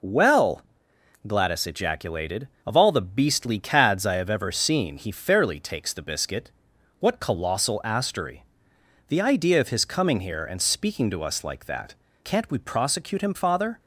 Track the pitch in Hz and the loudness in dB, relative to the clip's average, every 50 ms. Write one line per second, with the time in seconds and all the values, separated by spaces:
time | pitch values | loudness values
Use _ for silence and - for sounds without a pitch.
0 | - 95 101 139 196 262 302 254 131 92 76 - _ _ _ _ _ _ _ _ | -6 0 2 4 6 6 6 6 4 2 0 -4 _ _ _ _ _ _ _ _
1 | _ _ _ _ - 104 104 101 92 87 85 80 - 87 78 - 95 80 78 78 | _ _ _ _ -8 -2 2 2 2 2 0 -2 -4 -6 -4 -4 -2 -2 -2 -4
2 | - 85 82 80 78 78 87 113 135 - _ _ _ - 104 160 202 214 160 127 | -6 -8 -6 -6 -4 -4 -6 -8 -8 -10 _ _ _ 2 4 6 6 6 4 2
3 | 92 90 98 123 139 147 - - - 117 110 101 - - - 147 131 110 98 92 | -2 0 0 0 2 2 2 0 0 -2 -4 -4 -2 2 4 6 6 6 4 2
4 | 95 104 90 92 92 92 107 98 98 95 - - - - 156 147 101 76 71 71 | 0 0 0 0 0 -2 -2 -2 -2 -4 -2 0 0 0 2 0 0 -4 -6 -8
5 | - 110 98 - - - 190 214 170 104 76 73 - - 85 78 - - - 90 | -10 -10 -10 -6 0 2 4 4 4 0 -2 -6 -8 -8 -10 -6 -6 -8 -8 -8
6 | 73 - 76 - - - 95 110 - - _ _ _ _ _ _ _ _ _ _ | -8 -6 -4 -4 -4 -2 -4 -6 -6 -8 _ _ _ _ _ _ _ _ _ _
7 | - - - - - - 107 85 87 90 95 98 - - 107 - - 110 107 123 | 0 0 0 0 -2 -2 -2 0 0 -2 0 0 0 -2 -2 -2 -2 -2 -2 -2
8 | 127 - - - 80 64 65 - - _ _ _ _ _ _ _ _ _ _ _ | -2 -2 -4 -6 -8 -8 -10 -16 -20 _ _ _ _ _ _ _ _ _ _ _
9 | _ _ 147 170 202 262 285 196 160 175 180 156 123 - 123 110 - - - 180 | _ _ -2 0 2 2 2 2 4 4 4 4 4 2 0 -2 -2 -2 0 0
10 | 185 175 131 101 92 92 82 78 80 - 92 90 - - - - - 214 208 - | 2 2 2 0 -2 -4 -6 -6 -6 -6 -4 -2 0 0 0 0 -2 -4 -2 0
11 | 127 104 95 82 78 78 - - - 76 69 64 - - 67 58 52 - - _ | -2 -2 -2 -2 -4 -4 -6 -4 -6 -6 -8 -8 -8 -8 -8 -8 -8 -12 -20 _
12 | _ _ _ _ _ - - 214 226 - 151 127 - - - 117 123 139 - 180 | _ _ _ _ _ -2 -2 -2 -2 -2 -6 -6 -6 -2 -2 0 0 0 -2 -4
13 | - - 202 190 - 202 185 - - 180 180 180 208 226 226 - _ | -4 -4 -4 -2 -2 -2 -2 0 0 0 2 0 -2 -4 -6 -10 _